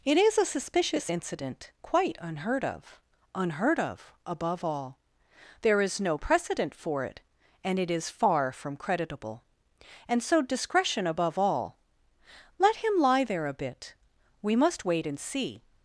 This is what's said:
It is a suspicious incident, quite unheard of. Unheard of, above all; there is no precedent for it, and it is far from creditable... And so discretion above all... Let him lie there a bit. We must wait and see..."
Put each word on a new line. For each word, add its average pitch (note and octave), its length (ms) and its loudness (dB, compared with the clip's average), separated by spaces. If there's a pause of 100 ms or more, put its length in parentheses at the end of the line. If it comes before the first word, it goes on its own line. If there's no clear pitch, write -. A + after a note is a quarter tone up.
It D4 140 4
is G#4+ 220 6
a G4 60 4
suspicious - 680 -2
incident, E3 600 -6 (120)
quite - 380 0
unheard E3+ 420 -4
of. - 380 -8 (340)
Unheard F#3+ 460 0
of, B2+ 320 -6 (120)
above E3+ 380 -4
all; C#3+ 340 -6 (680)
there G#3+ 180 4
is G3 180 -2
no E3+ 200 0
precedent D4 560 0
for C#3 320 -4
it, - 160 -12 (420)
and F#3+ 160 0
it F3 100 -2
is E3 200 -2
far D3+ 420 2
from C#3+ 240 -10
creditable... D3+ 680 -4 (640)
And A#3+ 160 2
so D#4+ 200 4
discretion B3+ 680 -2
above E3 300 0
all... D#3+ 400 0 (800)
Let G#4 180 4
him G#4 240 0
lie C4 240 4
there F3 220 -2
a C#3 80 -4
bit. - 400 -8 (480)
We G#3 120 0
must D4 300 2
wait E3+ 220 2
and C#3+ 120 -4
see..." F3+ 460 -6 (200)